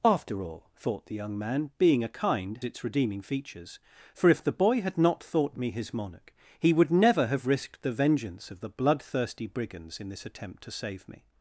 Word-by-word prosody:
After 170 - +3
all," 80 -4 -11
thought - - -5
the - - -9
young 105 0 -7
man, 130 +8 -3
"being 155 -10 +5
a 115 - -4
kind 105 0 -2
its 120 - -7
redeeming 120 -6 -1
features, 135 -8 -8 0.3
for 175 - +6
if 165 - +4
the - - +1
boy 220 +6 +3
had 190 -2 -4
not 170 +1 +3
thought 150 -3 -1
me 125 -2 -3
his 115 -2 -7
monarch 100 -8 -9 0.3
he 165 - +6
would 165 0 +4
never 210 - +6
have 130 +1 -2
risked 140 -1 -1
the 135 - -2
vengeance 115 - 0
of 90 - -16
the - - -9
bloodthirsty 130 -5 -1
brigands 95 -7 -8
in 100 - -10
this 100 -1 -11
attempt - - -13
to - - -14
save 95 -2 -8
me." - - -18
125 Hz, 205 wpm, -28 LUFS, 105-155 Hz, 0.3 s, for